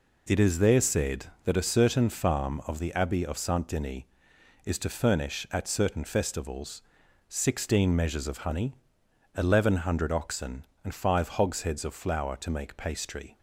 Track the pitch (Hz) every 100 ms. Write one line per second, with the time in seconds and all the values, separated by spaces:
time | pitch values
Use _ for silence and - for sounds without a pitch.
0 | _ _ - 98 101 85 104 123 - -
1 | 67 67 - - - 90 - 117 117 131
2 | 113 - 95 73 69 73 - 78 85 -
3 | 90 92 78 73 - 87 80 80 71 65
4 | - _ _ _ _ _ - 90 98 -
5 | 120 87 71 - - 92 - - 101 82
6 | 73 107 - - 69 65 76 - _ _
7 | _ _ _ - - - - 107 95 85
8 | 82 76 71 69 - 78 123 - _ _
9 | _ _ _ - 90 104 107 92 87 85
10 | 78 82 - - 65 65 - _ - -
11 | 98 90 85 - 98 - 85 73 78 -
12 | 95 80 69 67 - 76 69 - 85 76
13 | - 71 - _